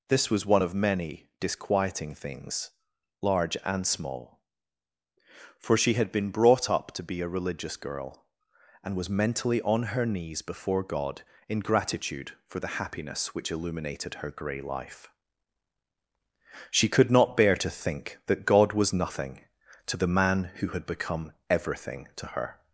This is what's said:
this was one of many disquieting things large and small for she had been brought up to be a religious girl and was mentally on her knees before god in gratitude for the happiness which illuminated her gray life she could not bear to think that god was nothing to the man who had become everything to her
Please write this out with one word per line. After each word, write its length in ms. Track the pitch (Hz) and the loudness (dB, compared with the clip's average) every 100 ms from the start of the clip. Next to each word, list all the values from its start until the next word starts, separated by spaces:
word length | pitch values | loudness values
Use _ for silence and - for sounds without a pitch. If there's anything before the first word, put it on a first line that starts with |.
| _ | _
this 200 | 135 - | 0 2
was 160 | 104 | 0
one 180 | 101 101 | 4 4
of 120 | 90 | 4
many 540 | 95 104 95 80 69 _ _ | 0 0 0 -4 -10 _ _
disquieting 760 | 90 - - 98 95 - 76 71 | -6 -6 0 2 2 -4 -10 -10
things 560 | - 65 - - - _ _ _ _ _ | -10 -10 -10 -10 -10 _ _ _ _ _
large 340 | 101 95 85 - | 2 2 2 -2
and 220 | - 95 92 | -2 -2 -2
small 560 | - 73 64 62 _ _ _ _ _ _ _ _ _ _ - - _ | -4 -6 -8 -12 _ _ _ _ _ _ _ _ _ _ -20 -20 _
for 180 | - 113 | 2 4
she 160 | 123 | 4
had 180 | 113 104 | 2 0
been 200 | 107 98 | -2 -2
brought 380 | 98 117 127 - | 4 6 6 2
up 220 | 87 - | -2 -2
to 120 | - | -12
be 180 | 85 90 | -8 -6
a 60 | 87 | -4
religious 480 | 92 90 80 80 - | -2 -4 -4 -8 -8
girl 500 | 71 69 65 - _ _ _ _ _ - | -8 -8 -8 -14 _ _ _ _ _ -12
and 120 | 101 95 | -6 -4
was 140 | 87 | -2
mentally 520 | 101 110 117 123 120 | 0 0 0 0 0
on 220 | 101 113 | 0 0
her 220 | 113 120 117 | 0 -2 -2
knees 360 | 95 82 78 | -2 -4 -10
before 420 | - - - 95 | -10 -8 -2 -2
god 380 | 92 76 69 69 - _ - | -2 -4 -4 -8 -16 _ -6
in 120 | 107 | -6
gratitude 720 | 101 107 95 - - 71 67 - _ | 2 2 2 -6 -6 -8 -10 -16 _
for 120 | 92 | -8
the 160 | 87 - | -8 -6
happiness 600 | 95 - 73 - - 85 | -6 -8 -8 -8 -6 -6
which 160 | - | -6
illuminated 640 | 82 85 82 76 71 - - | -4 -4 -4 -6 -8 -10 -8
her 160 | 73 | -10
gray 300 | - 73 69 | -6 -6 -6
life 480 | 69 67 - - - _ _ _ _ _ _ _ _ _ _ _ _ _ _ - - | -6 -6 -8 -16 -20 _ _ _ _ _ _ _ _ _ _ _ _ _ _ -20 -4
she 180 | - 110 | 0 4
could 220 | - 117 | 6 8
not 260 | 123 113 - | 8 6 6
bear 180 | 104 90 | 4 4
to 120 | 87 | -2
think 480 | - - 71 - - - | -4 -6 -6 -10 -12 -2
that 200 | 98 - | 0 6
god 280 | 101 104 | 6 8
was 180 | 104 101 | 4 2
nothing 540 | 92 85 - 67 65 _ _ _ - - | 0 -2 -4 -8 -8 _ _ _ -16 -10
to 120 | 90 | -2
the 100 | 90 | 2
man 440 | 90 95 95 90 - | 4 4 2 -2 -4
who 140 | 92 | -4
had 160 | 90 - | -4 -6
become 480 | 85 - 82 78 _ _ | -8 -4 -4 -6 _ _
everything 580 | 87 - 71 - 65 - - | 0 0 -6 -8 -10 -12 -14
to 120 | - | -8
her 320 | - 60 - _ | -6 -6 -10 _